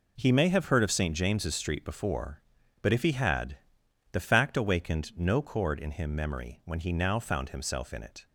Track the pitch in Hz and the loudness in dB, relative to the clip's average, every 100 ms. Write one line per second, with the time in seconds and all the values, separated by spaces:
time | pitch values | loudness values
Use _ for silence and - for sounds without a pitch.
0 | _ - 131 127 175 185 151 131 107 - | _ 0 4 6 6 2 4 4 4 2
1 | 90 80 92 104 85 - - 71 - - | 0 2 0 0 -2 -4 -4 -4 -6 -6
2 | 104 65 60 71 _ _ _ _ - 123 | -4 -2 -6 -12 _ _ _ _ 2 2
3 | 170 131 117 65 62 69 _ _ _ _ | 2 2 0 0 -4 -12 _ _ _ _
4 | _ 90 - 113 139 139 104 87 - 80 | _ -6 4 4 4 0 2 0 2 -2
5 | - - 87 127 147 110 87 71 76 78 | -2 -2 0 0 0 -2 0 -2 -4 -6
6 | 76 76 76 67 62 - - 82 90 85 | -4 -2 -2 -4 -8 -14 -6 -4 -2 0
7 | 92 110 - 69 67 67 - 67 60 57 | 2 0 -2 -4 -4 -6 -6 -6 -6 -12
8 | 55 - - | -12 -18 -20